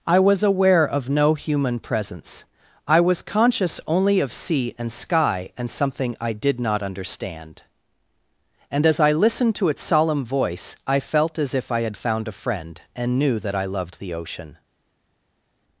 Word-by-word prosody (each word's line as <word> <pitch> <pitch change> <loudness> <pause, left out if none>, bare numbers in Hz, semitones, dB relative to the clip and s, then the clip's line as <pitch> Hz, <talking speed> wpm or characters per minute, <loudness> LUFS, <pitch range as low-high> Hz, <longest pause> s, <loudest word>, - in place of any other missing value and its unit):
I 170 +2 +5
was 195 0 +5
aware 190 -4 +5
of 140 -3 -2
no 150 +2 +4
human 140 -5 -1
presence; 105 - -6 0.4
I 155 +3 +6
was 175 0 +3
conscious 215 -5 +1
only 190 +4 +3
of 135 -9 -2
sea 135 -9 -2
and 120 -1 -6
sky 120 - 0
and 120 -1 -5
something 130 -3 -2
I 115 -1 -2
did 125 +4 -1
not 105 -3 0
understand. 90 -4 -7 1.1
And 145 +3 +3
as 160 0 +3
I 150 -1 +6
listened 225 +7 +2
to 185 -6 +2
its 145 - -4
solemn 155 -3 +2
voice, 115 -9 -3
I 135 +1 +3
felt 155 +3 0
as 145 -4 -1
if 130 -1 -2
I 115 -1 +1
had 110 -3 -4
found 110 -1 -2
a 110 - -9
friend, 85 -8 -5
and 125 +1 -1
knew 135 -6 +2
that 100 -1 -4
I 95 -1 -1
loved 95 -2 -6
the 95 -3 -8
ocean. 85 -2 -9
135 Hz, 170 wpm, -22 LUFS, 110-160 Hz, 1.1 s, I